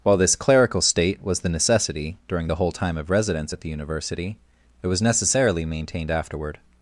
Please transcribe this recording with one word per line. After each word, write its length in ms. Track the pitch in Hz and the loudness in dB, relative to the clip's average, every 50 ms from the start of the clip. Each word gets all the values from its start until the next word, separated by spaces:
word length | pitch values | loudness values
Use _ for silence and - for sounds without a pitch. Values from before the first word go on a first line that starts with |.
| _ | _
While 140 | 104 101 | 4 6
this 180 | 90 92 90 - | 6 6 4 2
clerical 460 | - - - 139 131 127 110 - 92 | 2 4 4 6 6 6 4 2 0
state 400 | - - - 87 85 92 98 - | 0 2 2 2 2 2 0 -2
was 200 | - 95 90 - | -4 -4 -4 -2
the 80 | - 90 | -2 -2
necessity 680 | 82 80 - - 117 104 - - 73 78 76 78 90 - _ | 0 0 2 2 2 2 2 -2 -6 -8 -8 -8 -10 -12 _
during 220 | - 95 85 82 | -6 -4 -4 -2
the 80 | 82 82 | -2 -2
whole 160 | 82 92 85 | 0 0 -2
time 240 | 78 - 98 87 82 | -2 -2 -4 -4 -4
of 140 | 80 76 82 | -4 -2 0
residence 440 | 92 104 110 107 85 78 76 - | 0 0 2 0 -2 -4 -4 -6
at 100 | 90 - | -10 -10
the 80 | - 80 | -8 -10
university, 680 | 78 76 76 73 78 78 - - - 80 87 95 113 _ _ _ _ _ _ _ _ _ | -8 -8 -6 -6 -6 -6 -6 -6 -6 -6 -6 -8 -8 _ _ _ _ _ _ _ _ _
it 60 | - | -2
was 140 | 92 92 90 | -2 0 2
necessarily 640 | 104 117 - - 208 90 - - 131 113 87 82 80 | 2 2 2 2 0 0 2 2 2 2 2 0 -2
maintained 460 | 80 80 78 80 - - 87 80 78 | -4 -4 -6 -8 -8 -8 -8 -4 -2
afterward. 480 | 80 80 78 - - 73 76 76 73 - _ _ _ _ | -2 -2 -2 -6 -8 -8 -8 -8 -10 -12 _ _ _ _